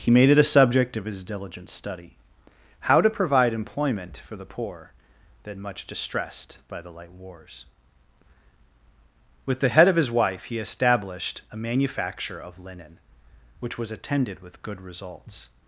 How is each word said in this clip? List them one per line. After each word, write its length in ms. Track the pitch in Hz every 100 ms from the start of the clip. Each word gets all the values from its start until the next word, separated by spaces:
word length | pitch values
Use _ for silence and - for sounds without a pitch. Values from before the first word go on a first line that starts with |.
He 100 | -
made 200 | 123 135
it 100 | 143
a 60 |
subject 500 | - 143 131 123 127
of 80 | 113
his 200 | 98 98
diligent 440 | 92 104 95 95 90
study 440 | - 104 90 87 _ _ _ - _ _ _
how 180 | - 143
to 80 | 214
provide 440 | 220 165 135 123
employment 720 | 110 104 - 147 104 87 - -
for 80 | 101
the 80 |
poor, 480 | 95 - 110 85 78 _ _ _ _ _
then 160 | - 98
much 280 | 101 95 -
distressed 720 | - - 113 80 - - - _
by 120 | 90
the 80 | 85
light 240 | 82 85 92
wars. 460 | 95 85 78 - - _ _ _ _ _ _ _ _ _ _ _ _ _ _ _ _ _
With 140 | - 127
the 80 | 127
head 220 | 151 180
of 80 | 165
his 120 | 131
wife, 360 | 117 101 95
he 120 | - 113
established 840 | 104 - 123 120 98 90 - - _
a 60 | 110
manufacture 800 | 117 123 135 - 92 - - 87
of 240 | 80 90
linen, 360 | 92 90 80 85 _ _ - - - -
which 180 | 117 -
was 140 | 110
attended 480 | 107 - 143 117 92
with 240 | 90 -
good 180 | - 95
results. 680 | 92 87 95 87 - - - _